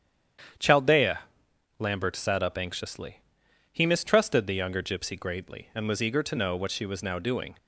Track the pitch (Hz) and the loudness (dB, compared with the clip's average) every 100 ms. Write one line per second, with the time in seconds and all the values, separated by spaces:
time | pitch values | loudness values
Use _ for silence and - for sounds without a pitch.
0 | _ _ _ _ - - - 143 131 151 | _ _ _ _ -20 -2 4 6 8 6
1 | 107 87 - _ _ _ _ _ 110 101 | 4 0 -10 _ _ _ _ _ -4 0
2 | 92 - - 98 92 92 90 - - - | -2 -2 0 0 0 -2 -6 -6 -10 -10
3 | 82 - _ _ _ _ _ - 165 170 | -12 -14 _ _ _ _ _ -2 2 2
4 | - 214 - 127 98 95 92 90 - 92 | 4 4 6 0 2 -2 -2 -4 -4 -6
5 | - 95 92 90 - - - 110 107 104 | -6 -8 -6 -8 -10 -16 -12 -6 -4 0
6 | 113 135 143 143 95 90 95 - 101 98 | 0 0 -2 -2 -2 -2 -4 -4 -6 -6
7 | 98 90 117 120 - - | -4 -4 -4 -4 -6 -12